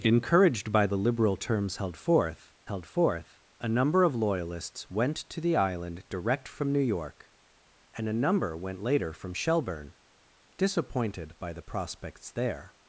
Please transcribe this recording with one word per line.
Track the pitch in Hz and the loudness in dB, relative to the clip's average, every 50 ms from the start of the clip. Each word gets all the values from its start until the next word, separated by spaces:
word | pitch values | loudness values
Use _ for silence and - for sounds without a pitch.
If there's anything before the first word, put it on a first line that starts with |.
| - | 4
Encouraged | 113 113 120 120 - 170 180 202 170 123 104 - 113 | 6 4 4 4 4 6 6 6 6 4 0 -4 2
by | 107 107 104 | 2 4 4
the | 98 101 | 4 2
liberal | 98 98 120 120 117 113 104 98 | 2 2 2 4 4 4 2 2
terms | 95 - - 117 104 101 95 - | 0 0 0 0 0 0 -2 -2
held | - 101 92 87 | -4 -4 -6 -6
forth | - - - 170 143 90 80 76 - - - _ _ _ | -6 0 4 4 4 4 2 -4 -8 -18 -20 _ _ _
held | - 104 92 82 | -6 -6 -6 -6
forth, | - - 175 175 131 87 85 - - - _ _ _ _ _ | -6 0 0 2 2 2 -2 -6 -12 -20 _ _ _ _ _
a | - | -4
number | 113 110 120 131 147 156 185 180 | 0 0 2 2 2 4 4 4
of | 165 131 | 4 2
Loyalists | 117 110 104 98 92 87 85 87 87 - - _ - - - | 2 0 2 2 0 -2 -4 -6 -8 -8 -10 _ -14 -16 -6
went | 92 101 120 139 156 | -2 0 0 0 -2
to | - - _ - 160 | -6 -10 _ -8 -4
the | 156 170 165 | -2 0 2
island | 120 98 95 90 85 87 87 85 85 - _ | 2 2 2 0 -4 -6 -6 -8 -10 -8 _
direct | - 92 87 110 131 139 - | -6 -4 0 -2 -2 -2 -4
from | - - - 147 139 | -18 -8 -4 -2 0
New | 139 143 139 | 0 0 2
York, | 123 101 87 78 71 - _ - _ _ _ _ _ _ _ _ _ _ _ _ _ - | 0 0 -2 -4 -8 -12 _ -20 _ _ _ _ _ _ _ _ _ _ _ _ _ -8
and | - 110 | -6 -4
a | 110 110 | -2 0
number | 113 127 160 202 185 120 87 80 | 0 2 2 2 0 0 -2 -4
went | 85 90 95 95 92 101 | -6 -6 -6 -6 -4 -2
later | 120 143 135 95 80 | 0 2 2 0 -2
from | 78 - - 92 90 | -6 -8 -10 -8 -6
Shelburne, | - - 160 165 165 131 101 85 76 73 71 - _ _ _ _ _ _ _ _ _ _ _ _ - | -4 -2 0 0 0 0 -2 -6 -8 -10 -14 -18 _ _ _ _ _ _ _ _ _ _ _ _ -2
disappointed | 185 196 - 185 - - - 127 117 107 95 95 82 78 - _ | -2 0 0 -2 -4 -2 -2 -2 -2 -2 -4 -6 -12 -12 -10 _
by | 92 85 82 | -8 -8 -8
the | 82 - | -10 -12
prospects | - - 104 90 - - - - 82 - - - - | -6 -6 -6 -4 -6 -8 -12 -12 -14 -14 -14 -20 -10
there. | - 117 127 120 82 69 - 95 _ _ _ | -6 -4 -4 -4 -4 -6 -10 -18 _ _ _